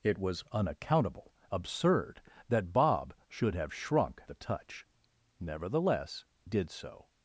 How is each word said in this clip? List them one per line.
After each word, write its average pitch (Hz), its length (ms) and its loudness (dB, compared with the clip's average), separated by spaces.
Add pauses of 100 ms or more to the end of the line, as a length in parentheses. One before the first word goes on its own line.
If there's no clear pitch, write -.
It 104 140 4
was 92 340 -2
unaccountable, 107 800 0 (180)
absurd, 104 680 0 (280)
that 98 240 2
Bob 117 400 4 (160)
should 104 260 0
have 78 180 -4
shrunk - 520 0
the 73 80 -14
touch; - 520 -6 (540)
nevertheless 90 840 -2 (180)
did 95 260 0
so. - 380 -14 (160)